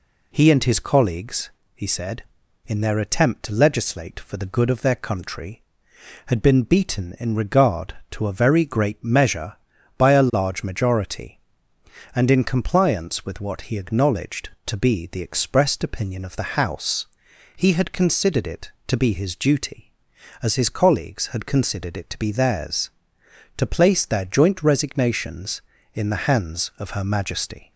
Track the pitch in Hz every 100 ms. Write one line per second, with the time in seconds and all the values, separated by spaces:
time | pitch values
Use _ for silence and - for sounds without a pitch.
0 | _ _ _ - 156 139 123 113 - 143
1 | 107 85 110 - - _ _ _ 101 -
2 | 90 117 - _ _ _ - 104 107 107
3 | 104 - 151 - - 104 151 131 - 90
4 | 85 - - 98 95 123 120 127 135 123
5 | - 95 85 - 80 - _ _ _ _
6 | - - - 120 143 131 113 190 190 -
7 | 87 - 117 110 104 135 127 82 - -
8 | - - 107 92 123 160 160 113 104 -
9 | 117 127 131 85 82 - _ _ _ _
10 | 131 139 131 107 95 92 98 90 123 117
11 | 95 - 58 _ _ _ _ _ _ -
12 | - 127 127 131 120 127 - 180 190 98
13 | 82 - - 92 101 - - 107 90 113
14 | 143 98 82 - - - - 101 127 98
15 | 82 92 82 - - 127 143 - - -
16 | 98 92 92 - 95 - 110 73 - -
17 | - _ _ _ _ - 185 165 190 -
18 | 180 - 196 139 87 82 - _ - 120
19 | 123 92 98 - 135 147 - - _ _
20 | _ _ - - 113 - 123 - 185 120
21 | 82 92 - 117 - 139 123 98 87 90
22 | - - 107 104 131 92 - - - _
23 | _ _ _ - _ - - - 180 190
24 | - 107 95 - 170 196 151 143 139 -
25 | 120 113 - 82 98 - _ _ _ -
26 | 104 101 - 127 82 85 - _ 104 101
27 | 98 104 95 87 - - -